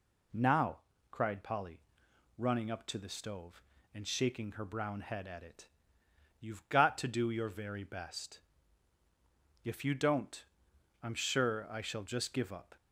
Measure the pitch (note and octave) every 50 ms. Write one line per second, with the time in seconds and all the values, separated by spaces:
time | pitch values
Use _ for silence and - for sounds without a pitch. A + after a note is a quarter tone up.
0 | _ _ _ _ _ _ - A2+ A#2+ C3 C#3+ D#3+ C3 F#2+ D2 - _ _ _ _
1 | _ _ - - A#2+ G#2+ G2+ G2 - - A2+ G#2 F#2+ F2 E2 D#2+ _ _ _ _
2 | _ _ _ _ _ _ _ - A2+ B2 B2 A#2+ A2+ A2 A2+ A2 - - - G#2
3 | F#2+ G2 - - - A2 G2+ F#2 E2+ F2 - - _ _ _ - _ _ - G#2
4 | G#2 - - - C3+ B2 - - A2 G#2 G2 A2 A2 F#2 G#2+ A2+ G#2+ G#2 G2+ G2+
5 | - - A2+ G2+ F#2+ G2 F2+ E2+ E2+ E2 - - - - _ _ _ _ _ _
6 | _ _ _ _ - _ _ _ A#2 A2 G#2+ G2+ _ _ - C#3 C#3+ D3+ D3 -
7 | - B2+ A2 A#2 A#2+ A#2 A2+ A2+ A2+ A2 F#2+ A2 G#2 G#2 G2+ G2+ G2 - - F#2
8 | F2 E2 - - - - - - _ _ _ _ _ _ _ _ _ _ _ _
9 | _ _ _ _ _ _ _ _ _ _ _ _ _ A#2+ A2+ - - C#3 C#3+ C3+
10 | - D3 D3 C3 G#2+ - - - - _ _ _ _ _ _ _ _ _ _ _
11 | - A#2 A2+ - - - - C3+ B2+ A#2+ A2 A2 G2+ - A2 A2 G#2+ - - A2
12 | G2+ - A#2+ B2 - - - C3+ A#2+ - G2+ E2+ - _ - _ _ _